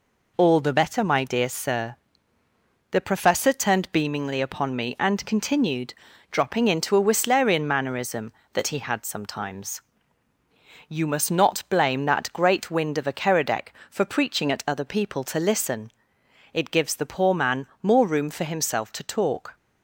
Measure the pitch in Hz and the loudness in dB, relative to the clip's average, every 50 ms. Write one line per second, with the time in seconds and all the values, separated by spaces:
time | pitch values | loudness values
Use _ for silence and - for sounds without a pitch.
0 | _ _ _ _ _ _ _ - 180 170 165 156 139 147 135 156 156 - - - | _ _ _ _ _ _ _ 4 6 6 6 6 4 2 2 2 0 2 0 -2
1 | 226 175 143 135 135 - 127 123 123 127 - - - 139 123 117 113 117 123 _ | 2 2 2 2 2 0 0 0 0 0 -2 -6 -4 -2 -2 -2 -2 -6 -8 _
2 | _ _ _ _ _ _ _ _ _ _ _ _ _ _ _ _ _ _ - 190 | _ _ _ _ _ _ _ _ _ _ _ _ _ _ _ _ _ _ -4 -4
3 | - - 196 - - 180 - - - 269 269 - - 208 190 190 180 - - 165 | -2 -2 -6 4 4 4 4 4 2 0 0 2 2 2 2 2 0 0 -2 0
4 | 151 147 147 147 143 139 139 135 135 131 - - 143 135 131 123 117 120 123 - | 0 0 -2 -4 -4 -2 -2 -2 -2 -4 -2 -4 -4 -2 -2 -4 -4 -6 -4 -2
5 | - 196 202 196 - - 220 214 - - 277 294 254 170 131 123 127 - - _ | 0 0 0 -2 -2 -2 -2 -2 -2 0 0 0 0 0 0 -4 -6 -10 -14 _
6 | - - - - _ _ - - 143 - - 220 240 220 170 160 - - 202 196 | -20 -20 -20 -20 _ _ -2 -2 -2 0 0 0 2 2 2 0 0 2 2 4
7 | 196 208 220 - - 233 247 269 262 226 180 156 151 147 143 139 135 131 127 123 | 4 4 2 2 2 2 2 4 4 4 2 2 2 0 0 0 0 -2 -4 -4
8 | 123 - - 117 110 110 _ _ _ _ _ - - - 151 143 - 123 120 113 | -6 -6 -6 -8 -8 -8 _ _ _ _ _ -4 -4 -2 -6 -6 -4 -4 -4 -4
9 | - - - 107 104 - - 107 101 98 95 98 98 - - - _ _ _ _ | -4 -10 -10 -10 -10 -10 -8 -8 -8 -8 -8 -10 -12 -12 -12 -12 _ _ _ _
10 | _ _ _ _ _ _ _ _ _ _ _ _ _ _ - - - _ 160 156 | _ _ _ _ _ _ _ _ _ _ _ _ _ _ -20 -20 -16 _ -4 -2
11 | 160 151 143 151 - - 175 175 196 - - - - _ 202 175 151 135 131 135 | 0 0 0 0 0 0 4 4 4 4 2 -2 -4 _ 2 2 2 2 0 -2
12 | 143 147 143 - - - - - 175 180 196 170 - - 160 165 160 156 147 151 | 0 0 0 0 -2 -8 -2 2 4 4 4 2 -2 -4 -2 -2 -2 0 -2 -2
13 | 139 143 135 - - 196 190 170 143 - 120 - - - _ - - _ - - | -4 -4 -6 0 2 4 4 4 2 0 -2 -4 -4 -12 _ -20 -20 _ -4 -4
14 | 196 - - - 285 - - - 160 143 139 - - - 147 147 143 _ - 214 | -2 0 0 0 0 0 -2 -2 -2 -2 -2 -2 -2 -4 -4 -4 -6 _ -2 -2
15 | 208 - - 139 131 - - 160 165 190 220 - - - 123 110 107 113 _ _ | -2 -2 -4 -6 -6 -4 -4 0 0 0 0 0 -2 -4 -6 -6 -8 -14 _ _
16 | _ _ _ _ _ _ _ _ _ _ - 160 156 - - 160 147 - - - | _ _ _ _ _ _ _ _ _ _ -4 -4 -4 0 0 -2 0 0 -4 -6
17 | 147 - - - 185 185 185 170 139 123 127 131 139 _ _ _ - 190 226 262 | -6 -8 -2 2 2 2 2 2 0 0 0 -2 -4 _ _ _ 0 4 4 4
18 | 240 180 156 147 147 151 - - 175 151 170 160 147 - - 113 110 - - - | 4 4 2 0 -2 -2 -4 -6 -6 -4 -4 -4 -4 -2 -2 -4 -4 -6 -12 -14
19 | - - - 226 202 151 120 - _ - - _ _ _ _ _ | -12 -6 -2 -2 0 0 -2 -4 _ -16 -20 _ _ _ _ _